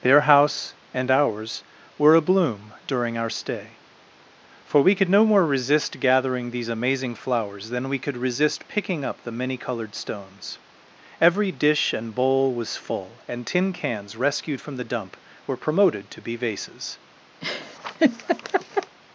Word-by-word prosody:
Their 140 Hz, +4 st, +7 dB
house 145 Hz, 0 st, +4 dB, 0.2 s
and 130 Hz, 0 st, 0 dB
ours 115 Hz, -6 st, +1 dB, 0.3 s
were 155 Hz, +2 st, +7 dB
abloom 150 Hz, -, +1 dB, 0.2 s
during 120 Hz, -3 st, -1 dB
our 115 Hz, 0 st, -1 dB
stay, -, -, -6 dB, 0.8 s
for 145 Hz, -, +4 dB
we 190 Hz, +8 st, +5 dB
could 195 Hz, -1 st, +1 dB
no 200 Hz, +3 st, +7 dB
more 210 Hz, -4 st, +5 dB
resist 140 Hz, +1 st, +1 dB
gathering 130 Hz, -1 st, +2 dB
these 120 Hz, -1 st, -5 dB
amazing 125 Hz, +2 st, -1 dB
flowers 110 Hz, -4 st, -3 dB
than 125 Hz, +2 st, -3 dB
we 135 Hz, 0 st, -1 dB
could 140 Hz, 0 st, -4 dB
resist 130 Hz, +4 st, 0 dB
picking 185 Hz, -8 st, -2 dB
up -, -, -5 dB
the 120 Hz, -, -8 dB
many 130 Hz, +2 st, -3 dB
colored 115 Hz, -4 st, -6 dB
stones. 100 Hz, -2 st, -8 dB, 0.6 s
Every 190 Hz, +4 st, +4 dB
dish 150 Hz, -3 st, +2 dB
and 110 Hz, -1 st, -5 dB
bowl 130 Hz, 0 st, +2 dB
was 120 Hz, -2 st, -4 dB
full -, -, -7 dB
and 120 Hz, 0 st, -6 dB
tin 185 Hz, +1 st, +1 dB
cans 105 Hz, -, -5 dB
rescued 140 Hz, +2 st, -1 dB
from 145 Hz, -3 st, -9 dB
the 125 Hz, -, -3 dB
dump 110 Hz, -7 st, -6 dB, 0.3 s
were 130 Hz, -, -3 dB
promoted 155 Hz, -, +2 dB
to -, -, -12 dB
be 115 Hz, -, -5 dB
vases. 115 Hz, -4 st, -5 dB
130 Hz, 145 wpm, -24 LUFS, 115-150 Hz, 0.8 s, Their